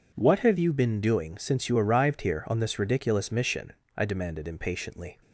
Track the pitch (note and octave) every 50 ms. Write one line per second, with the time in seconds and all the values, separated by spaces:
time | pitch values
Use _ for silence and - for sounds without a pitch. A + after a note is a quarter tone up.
0 | _ _ _ - G#2 B2+ F#3 - - A#3 G3+ E3 E3+ E3+ D3+ C3+ B2 A#2 A2 G#2
1 | G2+ A2 A#2 F#2+ D#2 D#2+ F2+ - - - C#3 B2+ - - A#2+ A2+ G#2 G#2 A2+ B2
2 | C3+ D3 C#3+ - - F#2+ D#2+ D#2 - - A2 A2+ A2+ A2 - - G2+ G2 B2 C3+
3 | - A#2 G#2+ G2+ F#2+ - A2 A#2 A#2+ - - - G1+ G1+ - _ _ _ _ -
4 | G#2+ G#2 G2 F#2 F2+ F2 D#2+ D#2 D2+ E2 E2 E2 - F#2 F2+ - - - - -
5 | F2 D#2 - _ _ _